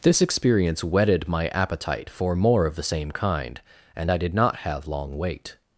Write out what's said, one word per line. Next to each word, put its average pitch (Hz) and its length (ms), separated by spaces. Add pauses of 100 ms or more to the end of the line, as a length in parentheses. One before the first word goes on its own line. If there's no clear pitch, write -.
This - 200
experience 104 600
whetted 90 440
my 82 220
appetite 82 600
for 90 260
more 101 300
of 78 100
the 82 60
same 76 300
kind, 76 500 (340)
and 82 160
I 87 80
did 85 160
not 113 240
have 73 300
long 71 300
wait. - 400 (200)